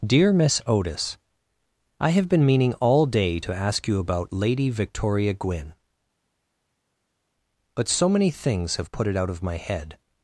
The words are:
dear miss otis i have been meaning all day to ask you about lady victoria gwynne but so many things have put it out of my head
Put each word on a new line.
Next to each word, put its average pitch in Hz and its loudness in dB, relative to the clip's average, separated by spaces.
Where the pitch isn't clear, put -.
dear 151 4
miss 160 2
otis 95 -2
i 147 0
have 185 2
been 175 4
meaning 131 4
all 135 2
day 98 0
to - -6
ask 98 -4
you 101 0
about 87 -4
lady 120 0
victoria 104 -2
gwynne 85 -6
but - -4
so 180 2
many 196 2
things 95 -2
have - -8
put 110 -4
it 98 0
out 92 -2
of 87 -8
my 87 -4
head 78 -8